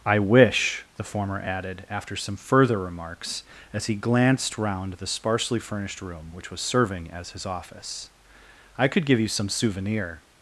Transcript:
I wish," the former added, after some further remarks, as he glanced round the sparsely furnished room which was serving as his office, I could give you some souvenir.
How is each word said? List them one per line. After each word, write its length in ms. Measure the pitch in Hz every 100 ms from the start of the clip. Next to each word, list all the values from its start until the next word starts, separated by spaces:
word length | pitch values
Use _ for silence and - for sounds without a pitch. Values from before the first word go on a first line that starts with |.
I 120 | 104 104
wish," 680 | 98 123 113 - - - -
the 80 | -
former 380 | 107 104 98 98
added, 440 | 95 95 92 92 -
after 260 | 104 -
some 220 | 98 - 98
further 420 | - 135 131 104
remarks, 640 | 90 87 82 85 - - - - -
as 140 | 107 -
he 80 |
glanced 640 | 104 117 120 127 131 - -
round 360 | 107 92 95
the 140 | 90 95
sparsely 520 | - 113 117 - 117
furnished 420 | - 104 98 -
room 300 | 95 82 80
which 200 | 87 -
was 100 | 90
serving 500 | - 127 110 92 82
as 200 | 82 87
his 140 | 92
office, 640 | 98 90 - - - - - _ _ - - - - -
I 100 | 135
could 200 | 208 139
give 120 | 120
you 80 | 107
some 220 | - 101
souvenir. 720 | - 117 95 98 110 87 82 _ _